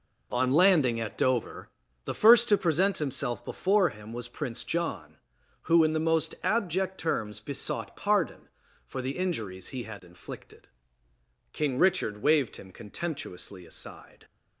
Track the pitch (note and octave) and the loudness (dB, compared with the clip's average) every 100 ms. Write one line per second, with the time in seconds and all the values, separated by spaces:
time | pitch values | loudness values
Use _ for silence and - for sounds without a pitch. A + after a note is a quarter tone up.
0 | _ _ _ A#2+ B2+ C#3+ G3 F3 B2 A#2 | _ _ _ 0 2 4 6 4 2 0
1 | A2 - C3 B2+ E2+ E2 G#2 _ _ _ | -4 0 2 2 -2 -12 -14 _ _ _
2 | - B2+ G#3+ A#3 - G3+ F3 D3 G3 G3 | -8 4 6 8 6 2 2 2 0 0
3 | D3 - B2+ A#2+ - - F#3 G#3 E3+ G#2+ | -2 -2 -2 -4 -6 -4 2 4 2 0
4 | G#2+ A#2 A#2 - C3+ A2+ - E3+ E3+ F#2+ | -8 -6 -6 -4 -4 -2 -2 0 0 -4
5 | D2+ - _ _ _ _ - E3 D#3 D#3+ | -12 -20 _ _ _ _ 2 4 4 2
6 | D#3+ D#3+ D#3+ - F3+ A3 F#3 D#3+ F#3 - | 2 2 0 -4 0 0 0 -2 -2 -2
7 | E3 C3 G#2+ G#2 - C3+ - C3 A2 - | -2 -2 -4 -8 -2 0 2 0 -6 -6
8 | G3+ G#3 C3 D#2+ - _ _ _ _ C3 | 0 2 0 -8 -20 _ _ _ _ -6
9 | B2+ - F#3 B2+ G2+ F#2 - B2+ A2 G#2 | -4 -2 -2 -2 -6 -8 -6 -6 -8 -10
10 | F2+ F2 - B2+ - - _ _ _ _ | -12 -14 -10 -10 -12 -20 _ _ _ _
11 | _ _ _ _ _ - D3+ B2+ F3+ - | _ _ _ _ _ -2 -2 2 2 2
12 | A2+ G#2 C3 D#3 B2 - F#2+ - G#2+ - | -4 0 2 2 0 -8 -14 -12 -12 -4
13 | E3+ D3 G#2 F2+ - F#2+ E2 - A#2 E2+ | -4 -4 -8 -8 -8 -10 -8 -8 -8 -10
14 | - - - _ _ _ | -16 -20 -20 _ _ _